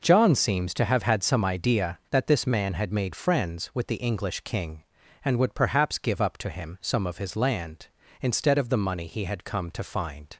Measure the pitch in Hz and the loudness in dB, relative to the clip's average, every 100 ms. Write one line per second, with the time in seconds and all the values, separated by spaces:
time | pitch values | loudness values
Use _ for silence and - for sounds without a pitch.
0 | - 190 226 135 - 95 90 - 110 127 | 6 6 8 4 2 0 -2 0 2 2
1 | - 110 - 123 95 92 120 113 87 87 | 2 0 2 2 2 0 0 2 0 -6
2 | _ 135 - 147 - 113 98 87 104 104 | _ -2 2 2 2 0 0 -2 -2 -2
3 | 95 - - 170 87 85 - 131 - 110 | -2 -2 0 0 0 -6 -6 -6 -4 -2
4 | 120 107 95 - - 107 82 78 _ _ | 0 -2 -2 -6 -4 -4 -4 -10 _ _
5 | - _ 143 123 127 - 131 139 151 - | -20 _ -2 0 0 2 2 2 0 -2
6 | - 95 101 - 98 87 82 87 - 117 | -4 0 -2 -2 -8 -8 -10 -8 -4 -2
7 | 92 - 98 107 131 104 80 80 - _ | -2 -4 -6 -2 0 -2 -6 -12 -20 _
8 | _ - 127 - 147 143 120 117 98 90 | _ -4 -2 0 2 2 2 0 0 -2
9 | 85 110 92 98 - 101 87 - 101 101 | -6 -6 -4 -6 -4 -4 -4 -6 -4 -4
10 | 82 71 73 | -4 -8 -14